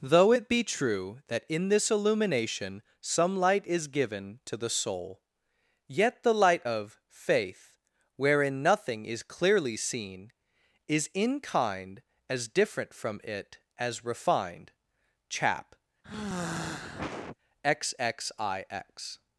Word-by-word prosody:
Though 170 - +8
it 245 -2 +4
be 240 -1 +3
true 100 - -2
that 115 -1 -3
in 165 +4 -1
this 210 +2 +4
illumination 180 - +1 0.2
some 175 +3 +2
light 190 +2 +4
is 175 -3 -1
given 110 -6 -3
to - - -6
the 115 -1 -5
soul, 95 -4 -2 0.7
yet 235 - +2
the 235 -2 +6
light 180 -5 +6
of 110 -3 -5
Faith, - - -2 0.4
wherein 140 0 +3
nothing 160 - +2
is 115 -1 -6
clearly 180 - +2
seen, 100 -3 -5 0.6
is 155 0 +1
in 245 +9 +1
kind 95 - -2 0.3
as 125 -2 -2
different 200 - 0
from - - -6
it - - -9 0.2
as 120 -2 -4
refined 120 -1 -1 0.6
CHAP, - - -1 1.9
XXIX. - - -3
140 Hz, 110 wpm, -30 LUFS, -, 1.9 s, Though